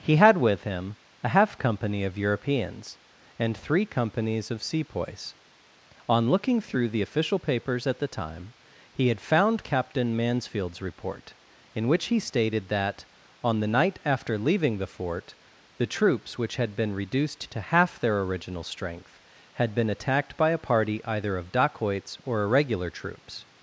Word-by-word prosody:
He 155 - +4
had 215 +7 +10
with 105 -7 +3
him 95 0 -5 0.3
a - - +1
half 200 +2 +5
company 105 -4 -1
of 95 0 -4
Europeans, 105 +6 -2 0.4
and 115 -1 0
three 170 - +1
companies 110 - -2
of 110 -3 -5
Sepoys. 160 -1 -4 0.7
On 115 0 +4
looking 225 - +3
through 125 - -1
the 110 -2 0
official 155 - 0
papers 125 -6 -2
at 130 -2 0
the 145 - -1
time, 85 - -9 0.4
he 130 -2 +2
had 110 -5 -1
found 205 +8 +3
Captain 125 -3 0
Mansfield's 115 -7 -2
report, 95 -2 -8 0.4
in 110 +3 -1
which 170 +2 +3
he 235 +2 +2
stated 110 - -1
that, 100 -1 -1 0.4
on 115 -2 +2
the 105 - 0
night 155 - +3
after 130 -6 0
leaving 150 - +2
the 95 0 -4
fort, 85 -2 -7 0.4
the - - 0
troops, - - +1
which 115 -2 -3
had 115 -5 -2
been 110 -2 0
reduced 135 +10 -3
to 110 - -6
half 175 - +4
their 105 -4 +2
original 90 -2 -5
strength, 85 +2 -9 0.4
had 115 -4 0
been 115 -2 +2
attacked 135 +7 -1
by 160 -1 +4
a 165 - +2
party 110 -7 +1
either 105 -4 -2
of 90 0 -9
dacoits 110 -7 0
or 110 -5 -1
irregular 115 -6 +2
troops. - - -11
115 Hz, 165 wpm, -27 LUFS, 100-140 Hz, 0.7 s, had